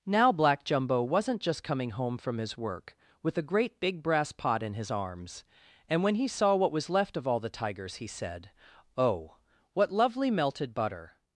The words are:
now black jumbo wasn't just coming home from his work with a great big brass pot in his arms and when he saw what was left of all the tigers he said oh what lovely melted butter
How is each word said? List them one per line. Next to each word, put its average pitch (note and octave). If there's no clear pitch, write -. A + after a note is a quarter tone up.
now A3
black D3+
jumbo C3
wasn't G3
just E3
coming C3
home A#2+
from A#2
his A2+
work G#2
with D#3+
a E3+
great G#3
big F3+
brass D#3
pot A2+
in G#2+
his G#2+
arms F2+
and E3
when G#3
he B3+
saw G3+
what F#3+
was D3+
left G3
of C3
all A#2+
the A2
tigers G2
he A2+
said F2
oh G2+
what G3
lovely A#3+
melted C#3+
butter G2